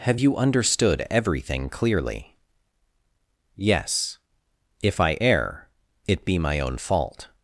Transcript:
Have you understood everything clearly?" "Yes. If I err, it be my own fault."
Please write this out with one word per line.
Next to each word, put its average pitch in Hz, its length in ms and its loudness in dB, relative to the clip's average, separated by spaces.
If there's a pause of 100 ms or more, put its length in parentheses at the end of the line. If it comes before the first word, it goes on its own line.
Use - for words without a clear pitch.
Have 120 180 0
you 135 200 2
understood 120 720 2
everything 69 580 -2
clearly?" 69 680 -2 (1200)
"Yes. 95 600 -2 (640)
If 101 200 0
I 80 180 4
err, 78 500 0 (380)
it 95 160 0
be 92 140 0
my 73 220 0
own 65 180 -2
fault." - 540 -4 (160)